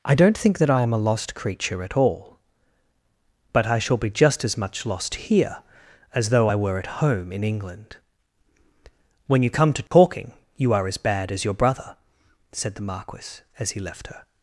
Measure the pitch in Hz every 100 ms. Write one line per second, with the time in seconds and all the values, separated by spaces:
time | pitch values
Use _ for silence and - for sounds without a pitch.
0 | - 139 185 220 214 185 147 131 120 113
1 | 107 110 - - - 92 - 92 90 139
2 | 127 82 - _ _ _ _ _ _ _
3 | _ _ _ _ _ 120 110 117 - 120
4 | 110 - 151 - 113 - 98 - 113 95
5 | - - - 208 - - _ _ _ _
6 | _ 127 107 123 110 104 101 92 - -
7 | 151 104 90 95 107 107 95 95 107 -
8 | _ _ _ _ _ _ _ _ - _
9 | _ _ - 131 123 - 156 - - 170
10 | 180 - - - _ - 127 104 95 -
11 | 113 98 95 98 110 98 127 131 - -
12 | _ _ _ _ _ - 107 101 101 92
13 | - - - - _ - 107 104 90 -
14 | - - _ _